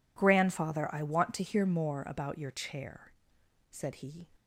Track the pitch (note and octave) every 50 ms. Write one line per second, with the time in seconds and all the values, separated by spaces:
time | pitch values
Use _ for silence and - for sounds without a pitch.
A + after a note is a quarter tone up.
0 | _ _ _ - G3 G3 G3 F#3+ F#3+ F#3 - - D#3+ D#3 D#3 D#3 D3+ - - D3
1 | D3+ D3 D3+ E3 - - - - F#3 - - G#3 G3 F#3+ F3 E3 D#3+ D3+ C#3+ C#3
2 | - - C#3 - C#3+ C#3+ - - D3 C3+ - - - - - C#3 C3 - - -
3 | - - - _ _ _ _ _ _ _ _ _ _ _ - - - C#3 B2 -
4 | - C3+ D3+ E3+ E3+ _ - _ _